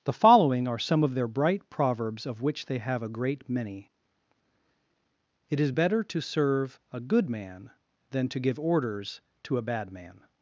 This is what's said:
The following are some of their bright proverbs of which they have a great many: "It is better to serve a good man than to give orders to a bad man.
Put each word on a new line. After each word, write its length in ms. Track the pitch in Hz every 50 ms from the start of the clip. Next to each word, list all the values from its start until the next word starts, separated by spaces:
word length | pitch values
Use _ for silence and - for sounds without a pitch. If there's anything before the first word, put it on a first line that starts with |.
| _
The 100 | - 127
following 540 | - - 220 240 233 175 139 127 123 123
are 120 | 123 120 113
some 240 | - - 165 156 151
of 100 | 139 127
their 140 | 127 123
bright 420 | 117 110 135 147 165 190 202 _ _
proverbs 560 | - - 147 131 123 113 117 110 110 110 -
of 160 | 139 117 107
which 240 | 123 147 151 - -
they 140 | - 135 123
have 240 | 107 131 127 120 113
a 60 | 110
great 380 | 113 113 127 131 147 139 -
many: 440 | - 123 123 117 104 98 98 - _ _ _ _ _ _ _ _ _ _ _ _ _ _ _ _ _ _ _ _ _ _ _ _ _ _ _ _ _ _ _ _ _
"It 80 | 151 139
is 120 | 151 139
better 340 | 123 156 165 180 208 226 208
to 160 | - - 165
serve 580 | - - - 160 147 139 135 135 135 131 - _ _ _ -
a 80 | 123
good 280 | 120 131 214 240 196
man 440 | 139 117 107 98 95 92 92 101 - - _ _ _ _ _ _ _
than 160 | - 135 127
to 100 | 127 -
give 220 | 135 127 131 120 151
orders 600 | 151 165 170 160 127 113 104 101 101 - - - _ _ _ _
to 160 | - - 139
a 40 | 123
bad 280 | 113 117 117 113 104 95
man. 320 | 95 92 90 87 90 101 _ _ _ _